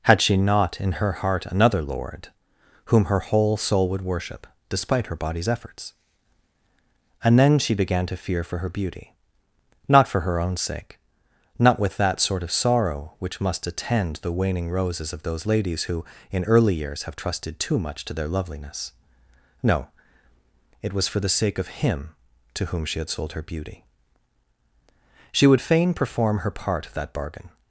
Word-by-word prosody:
Had - - +8
she 100 - +5
not 100 -1 +2
in 95 -1 -1
her 100 +3 -1
heart 95 0 -2
another 100 -2 +4
lord, 70 - -8 0.6
whom 110 -3 +5
her 100 0 +1
whole 110 +2 +2
soul 100 -3 +2
would 95 +1 -3
worship, 90 -2 -6 0.2
despite - - -1
her - - -6
body's 85 +2 -5
efforts? 120 0 -5 1.3
And 115 +1 +7
then 145 +3 +7
she 115 -3 +1
began 90 -2 0
to 95 - -6
fear 90 -1 -3
for 90 +1 -7
her 95 +1 -4
beauty; 95 -3 -7 0.7
not 140 -3 +8
for 95 - -1
her 90 -2 -1
own 90 +1 -2
sake; - - -5 0.6
not 125 0 +6
with 100 -2 -1
that 95 -3 +1
sort 95 -2 +2
of 85 - -7
sorrow 90 -11 +1
which 90 0 -7
must 95 -2 -2
attend 90 -1 -2
the 85 - -5
waning 90 -1 -2
roses 85 -4 -3
of - - -10
those 80 -1 -6
ladies 105 -7 0
who, 85 -1 -4 0.3
in 95 -2 -2
early 115 -2 +6
years, 75 -3 -6
have - - -10
trusted - - -6
too - - 0
much - - -6
to - - -7
their 75 -1 -4
loveliness. 75 -5 -6 0.7
No; - - +2 0.9
it 105 -1 -5
was 95 -2 +1
for 105 - -2
the 100 -1 -2
sake 100 +3 +2
of - - -7
him 80 +3 -2 0.4
to - - -2
whom 85 -3 -4
she - - -3
had 80 -1 -4
sold 80 0 -5
her 80 - -7
beauty. 80 -2 -11 1.5
She - - +5
would 135 -2 +8
fain 170 +4 +3
perform 115 -7 0
her - - -3
part - - -4
of - - -22
that - - -6
bargain. - - -9
95 Hz, 180 wpm, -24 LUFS, 85-105 Hz, 1.5 s, Had